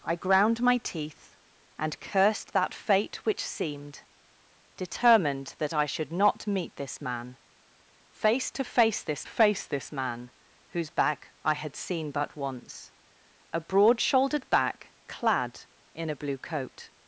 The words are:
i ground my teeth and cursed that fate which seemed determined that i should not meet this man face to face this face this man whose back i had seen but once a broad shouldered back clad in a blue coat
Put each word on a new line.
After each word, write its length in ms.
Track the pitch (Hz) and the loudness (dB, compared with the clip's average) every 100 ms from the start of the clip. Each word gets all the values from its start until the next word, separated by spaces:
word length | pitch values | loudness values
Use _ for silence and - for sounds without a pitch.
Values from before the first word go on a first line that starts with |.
i 120 | - | -2
ground 460 | 170 185 190 214 233 | -2 2 4 4 2
my 160 | 247 247 | 2 2
teeth 600 | - 165 151 - - _ _ _ _ - | -2 -4 -6 -8 -20 _ _ _ _ -6
and 220 | 156 - | -4 -4
cursed 540 | - 196 196 214 - | -2 4 4 2 -2
that 200 | 190 180 | 0 0
fate 520 | - - 196 220 - | -4 0 2 2 -4
which 180 | - - | -2 -2
seemed 600 | - - 165 147 143 143 _ _ _ _ _ _ _ - | -6 -4 -4 -4 -10 -14 _ _ _ _ _ _ _ -10
determined 800 | 180 - 240 220 156 135 139 - | -10 2 6 6 4 -2 -8 -4
that 160 | 151 | -2
i 120 | 156 | 0
should 260 | 147 - 156 | -2 -2 -4
not 360 | 170 202 - - | 2 2 2 -2
meet 280 | 196 170 | -2 -4
this 260 | - 139 - | -8 -10 -6
man 360 | 135 120 123 131 _ _ _ _ _ _ _ | -6 -6 -8 -14 _ _ _ _ _ _ _
face 420 | - 214 254 - | 0 2 2 -2
to 120 | - | -6
face 400 | 262 - 226 - | -2 2 2 2
this 240 | - 151 | -6 -6
face 420 | - - 214 202 - | -6 4 4 4 -4
this 260 | 143 - | -6 -4
man 400 | 143 131 120 123 _ _ _ _ | -6 -4 -6 -10 _ _ _ _
whose 200 | 175 156 | -6 -2
back 440 | - 143 147 - _ | 0 0 0 -10 _
i 100 | 151 | -2
had 220 | 151 151 - | -2 -6 -10
seen 360 | - 170 151 | -6 -4 -4
but 240 | 143 143 - | -4 -4 -4
once 560 | 139 127 - - - _ _ _ _ _ _ | -6 -6 -12 -18 -18 _ _ _ _ _ _
a 80 | 165 | -6
broad 400 | 165 190 208 240 | 0 4 6 4
shouldered 500 | - 262 269 294 - | 2 2 2 0 0
back 440 | - 127 - - _ - | 0 0 -4 -16 _ -18
clad 600 | - 233 170 123 - - _ _ | -2 0 0 -2 -8 -20 _ _
in 160 | - 160 | -8 -6
a 60 | 147 | -4
blue 220 | 143 135 | -4 -4
coat 520 | - 156 131 - - _ | -4 -6 -6 -10 -20 _